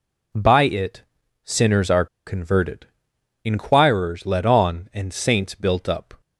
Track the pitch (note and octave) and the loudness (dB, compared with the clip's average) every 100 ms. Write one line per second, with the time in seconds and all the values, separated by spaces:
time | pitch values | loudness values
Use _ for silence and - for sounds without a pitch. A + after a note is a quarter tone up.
0 | _ _ _ A2 G#2 C3 C#3 G2+ F#2+ - | _ _ _ -6 2 2 2 -2 -6 -10
1 | _ _ _ _ - - A2+ G2+ F#2 F2+ | _ _ _ _ -10 0 2 2 2 0
2 | F2 _ - F#2+ E2 F#2+ D#2+ - - _ | 0 _ -12 -10 0 0 0 -8 -20 _
3 | _ _ _ _ A2+ G#2+ - C#3 D3+ G2+ | _ _ _ _ -6 -6 2 4 4 2
4 | F2 F2 F#2+ F#2 A2 A#2+ F2+ E2+ F#2 G2+ | -2 -6 -4 -2 2 4 2 -2 -10 -8
5 | F#2+ - - A2 F#2+ - G2 F2+ - E2 | -8 -4 0 0 -2 -4 -2 -2 -2 -6
6 | _ - _ | _ -20 _